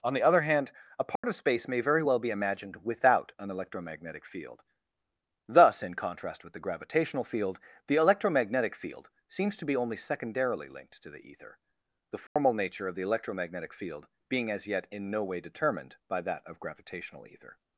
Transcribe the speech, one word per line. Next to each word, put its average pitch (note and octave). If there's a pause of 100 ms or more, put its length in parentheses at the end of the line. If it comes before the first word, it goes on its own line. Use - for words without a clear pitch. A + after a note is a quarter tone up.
On B2+
the C3
other E3
hand D3 (260)
a C3+
part -
of A3
space A#2+
may B2+
very D3
well C3+
be A2+
imagined G2+
without A#2
an G2
electromagnetic E2
field; C2 (800)
thus B2+
in F2+
contrast F2
with E2+
the F2
gravitational A#2+
field, G2 (280)
the C#3+
electromagnetic C#3+
field C#2 (180)
seems G3+
to -
be C#3
only A#2
secondarily A#2+
linked C2+
to D#2
the D2
ether, - (520)
the -
formal C#3
nature G2
of F2+
the F#2
electromagnetic F#2
field D2+ (220)
being B2
as G#2
yet F#2+
in G2+
no G#2+
way F2+
determined E2+ (100)
by F#2
that E2+
of E2+
gravitational D#2+
ether. - (180)